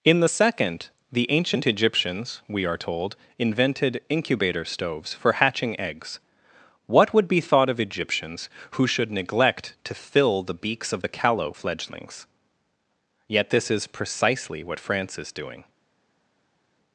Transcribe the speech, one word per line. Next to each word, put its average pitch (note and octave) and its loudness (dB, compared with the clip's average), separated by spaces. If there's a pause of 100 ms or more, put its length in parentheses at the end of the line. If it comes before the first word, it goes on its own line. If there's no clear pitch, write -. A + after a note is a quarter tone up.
In E3 6
the E3 4
second C3 0 (200)
the A#2+ 0
ancient D#3 0
Egyptians A2 -2
(we G2+ -2
are E2+ -2
told) F2 -6 (200)
invented B2 0 (100)
incubator G2+ 0
stoves D#2+ -6
for - 2
hatching B2+ 2
eggs; D#2+ -10 (680)
what D3 6
would G#3+ 4
be F3 2
thought C3+ 4
of A#2+ -2
Egyptians E2+ -6 (260)
who C3 2
should A#2 -2
neglect G#2+ 0
to - -8
fill A2 2
the F2+ -4
beaks G#2+ -6
of F#2+ -6
the G#2 -6
callow G2+ 0
fledglings? - -8 (1000)
Yet G#2 2
this A#2 2
is G#2+ 0
precisely G#2+ -2
what E2 -6
France G2 -4
is - -12
doing. C2 -10 (1300)